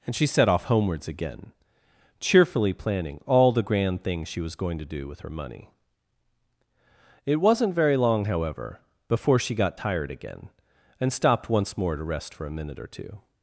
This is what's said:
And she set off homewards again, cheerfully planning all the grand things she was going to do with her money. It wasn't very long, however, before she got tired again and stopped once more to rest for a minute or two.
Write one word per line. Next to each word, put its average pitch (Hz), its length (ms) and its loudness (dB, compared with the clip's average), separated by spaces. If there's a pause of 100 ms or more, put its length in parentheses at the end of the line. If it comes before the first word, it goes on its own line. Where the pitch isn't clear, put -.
And 123 100 -6
she 156 100 0
set 127 240 4
off 90 160 2
homewards 101 420 2
again, 82 460 -10 (640)
cheerfully 120 540 4
planning 87 520 -4
all 127 260 6
the 117 120 0
grand 98 400 0
things 85 240 -4
she - 140 -6
was 82 140 -6
going 85 240 -4
to 78 60 -8
do 73 220 -8
with 73 120 -12
her 76 100 -12
money. 73 400 -12 (1600)
It 151 160 0
wasn't 214 340 2
very 151 220 4
long, 113 280 2
however, 80 540 -4 (280)
before 123 300 2
she 120 180 -2
got 98 240 -2
tired 82 340 -4
again 50 400 -14 (500)
and 127 120 0
stopped - 360 2
once 107 280 0
more 87 200 -2
to 78 80 -8
rest 78 280 -6
for 78 140 -10
a 73 40 -8
minute 76 280 -8
or - 80 -12
two. - 340 -14 (220)